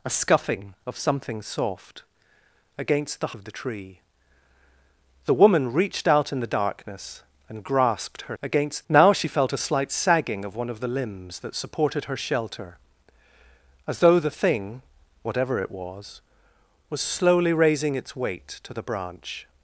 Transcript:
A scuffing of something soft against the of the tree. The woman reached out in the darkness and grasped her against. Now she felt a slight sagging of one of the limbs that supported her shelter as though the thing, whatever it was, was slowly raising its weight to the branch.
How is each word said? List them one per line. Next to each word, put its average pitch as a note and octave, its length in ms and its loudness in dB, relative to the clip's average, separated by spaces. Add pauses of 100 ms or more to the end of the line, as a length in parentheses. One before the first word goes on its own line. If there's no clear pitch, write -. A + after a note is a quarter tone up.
A C3+ 60 -6
scuffing G#2+ 640 0 (140)
of B2 100 -8
something C3 460 -2
soft - 580 -6 (760)
against C#3+ 460 -2
the - 140 -4
of G#2 100 -16
the G#2 80 -14
tree. G2 460 -8 (1300)
The D3 80 4
woman C#3+ 400 6
reached F3+ 340 0
out D3 240 4
in C3+ 80 -2
the A#2+ 60 -4
darkness G#2 760 -4 (280)
and A2 120 -12
grasped B2+ 600 0
her - 180 -10
against. C#3+ 500 -2
Now E3 240 8
she - 140 -2
felt C3+ 260 0
a C3 40 -4
slight C#3 320 -2
sagging B2+ 540 0
of G2 100 -8
one A#2 140 -6
of A2 120 -8
the B2 80 -4
limbs G#2 520 -6
that - 160 -10
supported - 480 -2
her C3+ 140 -8
shelter A2 600 -6 (1080)
as C#3 120 -4
though F3 200 8
the D3 100 -2
thing, B2 520 -2 (400)
whatever B2 360 0
it F#2+ 140 -4
was, F#2 480 -12 (680)
was D3 100 -4
slowly F3 540 4
raising D3+ 420 4
its - 180 -8
weight A2+ 480 -6
to - 120 -14
the A2+ 80 -6
branch. F#2 680 -8 (160)